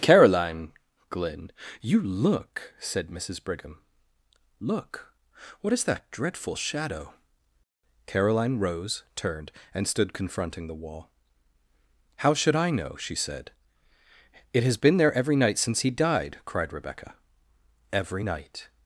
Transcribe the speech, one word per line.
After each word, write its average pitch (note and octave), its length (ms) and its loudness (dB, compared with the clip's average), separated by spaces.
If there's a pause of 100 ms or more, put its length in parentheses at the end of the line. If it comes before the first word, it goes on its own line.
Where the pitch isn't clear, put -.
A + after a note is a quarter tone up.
"Caroline F2 680 6 (400)
Glynn, E2+ 400 -6 (280)
you F3+ 220 2
look!" A#2+ 800 -2
said E2+ 320 -4
Missus F2 280 -10
Brigham. D#2+ 440 -10 (760)
"Look! - 540 -8 (480)
What G3+ 120 0
is B3 100 0
that - 260 -2
dreadful C3 460 -6
shadow?" A2 580 -6 (960)
Caroline A2 500 0
rose, F2+ 460 -4 (120)
turned, D#2+ 360 -6 (240)
and G2+ 120 -2
stood G2+ 260 0
confronting F2 520 -6
the D#2+ 160 -12
wall. D#2 300 -14 (1040)
"How C#3+ 160 4
should D3+ 220 2
I E3+ 160 0
know?" F#2 240 -4
she - 200 -8
said. - 360 -8 (1000)
"It A#2+ 100 4
has A#2+ 160 2
been D#3 180 8
there D#3 160 6
every C#3+ 240 2
night A#2 220 4
since - 220 0
he C3 100 2
died!" B2 560 0
cried E2 260 -4
Rebecca. C#2 420 -10 (800)
"Every G2 320 -2
night?" F2 480 -6 (180)